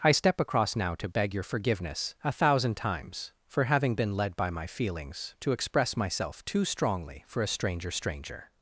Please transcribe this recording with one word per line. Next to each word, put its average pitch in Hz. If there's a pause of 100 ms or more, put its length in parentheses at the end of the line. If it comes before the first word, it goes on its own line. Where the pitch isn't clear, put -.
I 156
step -
across -
now 90
to 95
beg 104
your 98
forgiveness 98
a 147
thousand 131
times - (160)
for 139
having 131
been 104
led 101
by 90
my 85
feelings 82
to 143
express -
myself -
too 202
strongly 87
for -
a 107
stranger 87
stranger. - (140)